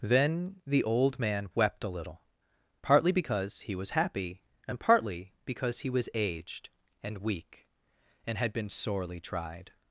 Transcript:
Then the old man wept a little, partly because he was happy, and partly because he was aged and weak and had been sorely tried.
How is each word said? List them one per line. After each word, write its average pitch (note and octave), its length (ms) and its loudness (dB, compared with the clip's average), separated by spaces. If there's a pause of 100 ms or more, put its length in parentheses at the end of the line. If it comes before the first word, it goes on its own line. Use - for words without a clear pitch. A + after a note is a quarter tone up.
Then D3+ 540 2 (100)
the C#3 180 2
old B2 360 2
man G#2 340 0
wept G#2+ 300 2
a G#2 60 -2
little, E2 320 -8 (600)
partly D3 300 6
because G#2+ 500 -2
he G2+ 140 -4
was F#2+ 160 -4
happy, F#2 500 -2 (260)
and A2 120 -6
partly G2 540 2 (120)
because B2 340 -2
he C3 100 -4
was B2+ 240 0
aged F2+ 560 -4 (340)
and G#2+ 160 -6
weak F#2+ 480 -4 (580)
and A2+ 120 -2
had G#2+ 160 0
been G#2+ 160 -4
sorely F2+ 500 -2
tried. E2+ 520 -8 (180)